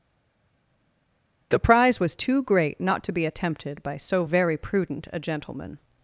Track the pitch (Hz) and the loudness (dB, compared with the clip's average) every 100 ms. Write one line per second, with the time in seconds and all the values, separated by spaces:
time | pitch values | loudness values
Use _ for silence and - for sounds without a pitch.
0 | _ _ _ _ _ _ _ _ _ _ | _ _ _ _ _ _ _ _ _ _
1 | _ _ _ _ _ - - 233 254 240 | _ _ _ _ _ 2 6 6 6 4
2 | 170 - - 269 254 190 151 - 185 190 | -2 0 0 0 2 2 2 -2 -2 -2
3 | - 175 156 - 175 156 143 143 143 147 | -2 -2 -4 -2 -4 -4 -8 -8 -10 -8
4 | - 190 160 180 175 156 - 202 170 147 | -2 -2 2 2 2 0 -2 -2 -2 -6
5 | - 165 147 151 - 135 160 147 _ _ | -8 -8 -6 -6 -8 -12 -12 -14 _ _